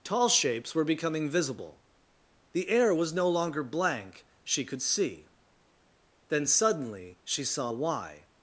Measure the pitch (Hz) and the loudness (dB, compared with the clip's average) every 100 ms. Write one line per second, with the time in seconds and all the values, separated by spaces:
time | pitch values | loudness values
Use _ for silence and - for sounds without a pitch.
0 | - 220 240 - 143 117 - 160 151 156 | -2 2 4 4 2 0 -2 0 2 0
1 | 165 156 151 165 139 110 85 - _ _ | 0 -2 0 0 0 -6 -12 -16 _ _
2 | _ _ _ _ _ 175 180 226 240 165 | _ _ _ _ _ -4 0 2 4 2
3 | 165 170 180 170 170 147 131 151 180 127 | 2 2 2 2 0 -2 -4 -2 0 -2
4 | 98 - - _ - - 123 131 - - | -8 -18 -20 _ -4 -2 -2 -4 -2 0
5 | 156 85 - _ _ _ _ _ _ _ | -2 -4 -20 _ _ _ _ _ _ _
6 | _ _ _ 151 143 - 220 170 123 98 | _ _ _ 0 2 4 4 2 -4 -8
7 | 90 110 - - 135 - 120 117 160 139 | -12 -16 -6 -4 -4 -2 -2 -2 -2 -2
8 | 85 76 _ _ | -6 -14 _ _